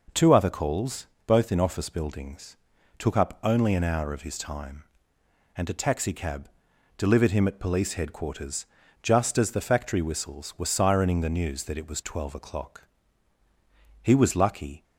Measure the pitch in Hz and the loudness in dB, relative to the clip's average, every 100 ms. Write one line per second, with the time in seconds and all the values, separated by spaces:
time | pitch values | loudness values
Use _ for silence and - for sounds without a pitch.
0 | - - 165 123 90 - 76 80 131 - | -10 4 6 8 6 -2 -4 -2 -4 -8
1 | - _ - 113 110 90 90 - 80 87 | -16 _ 2 2 4 0 0 -2 -8 -6
2 | 76 71 69 69 - - _ _ _ _ | -6 -8 -12 -14 -20 -20 _ _ _ _
3 | 113 107 92 - 110 117 113 92 85 80 | 0 2 0 0 0 2 2 2 2 0
4 | 76 71 80 - - 73 69 71 _ _ | -4 -6 -10 -12 -10 -10 -10 -16 _ _
5 | _ _ _ _ _ - 87 - - 127 | _ _ _ _ _ -8 -6 -4 -2 -2
6 | - 85 85 71 69 _ _ _ _ - | -4 -6 -8 -8 -12 _ _ _ _ -2
7 | 95 117 113 101 98 - 92 90 98 - | 4 4 6 4 2 0 -2 0 -2 -4
8 | 76 - 78 69 69 - - _ _ _ | -6 -6 -10 -8 -10 -10 -12 _ _ _
9 | - 113 120 - 107 101 - 123 - 98 | 2 2 2 0 0 -2 0 -2 0 -2
10 | 80 80 - 73 - - 85 - 98 98 | -2 -4 -8 -12 -16 -8 -6 2 4 4
11 | 92 87 80 85 82 67 - 76 80 82 | 4 2 0 -2 -2 -6 -8 -8 -8 -10
12 | - 82 73 71 - 76 - - _ _ | -8 -8 -8 -10 -10 -10 -10 -16 _ _
13 | _ _ _ _ _ _ _ _ _ - | _ _ _ _ _ _ _ _ _ -6
14 | - 135 117 87 101 - 71 71 _ | 2 4 4 4 0 0 -14 -14 _